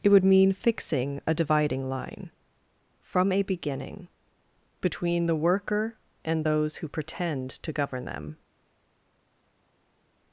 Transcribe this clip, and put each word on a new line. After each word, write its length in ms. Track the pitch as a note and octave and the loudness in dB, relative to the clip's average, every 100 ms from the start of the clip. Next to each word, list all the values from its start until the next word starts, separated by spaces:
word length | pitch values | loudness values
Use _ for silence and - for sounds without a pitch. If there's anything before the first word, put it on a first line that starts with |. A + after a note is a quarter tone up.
It 60 | G3+ | 8
would 160 | G3 | 6
mean 280 | F#3 F#3+ F#3+ | 8 6 6
fixing 680 | F#3+ A#3 A3+ - C#3+ C#3 C#3+ - | 4 0 -2 -4 -2 -2 -4 -2
a 80 | |
dividing 520 | D#3+ D3+ D3+ D3+ C3+ C3 | -2 2 2 2 -2 -4
line, 440 | C3+ B2+ - D#3+ _ _ _ _ _ _ _ | -6 -8 -10 -14 _ _ _ _ _ _ _
from 300 | _ F#3 F#3+ | _ 0 2
a 120 | G3 | 0
beginning, 640 | F#3+ F3+ D3+ C3+ C3+ - F3 _ _ _ _ _ _ _ | 0 -2 -2 -4 -8 -12 -16 _ _ _ _ _ _ _
between 480 | F3+ - F3 E3+ E3+ | -4 -2 0 0 0
the 80 | |
worker 640 | D#3+ E3 G3 - G#3 A3 - _ _ | 2 2 0 0 -2 -4 -8 _ _
and 220 | - D#3+ | -2 0
those 340 | D#3 D#3 D3+ - | 2 0 0 -4
who 100 | D3+ | -6
pretend 640 | - D3 - F3 C#3 B2+ - | -6 -8 -6 -4 -4 -6 -8
to 80 | - | -8
govern 340 | D3 C#3+ B2+ | -4 -4 -4
them. 320 | B2+ - D2+ D#3 _ _ _ _ _ _ _ _ _ _ _ _ _ _ _ _ _ _ _ | -6 -8 -10 -12 _ _ _ _ _ _ _ _ _ _ _ _ _ _ _ _ _ _ _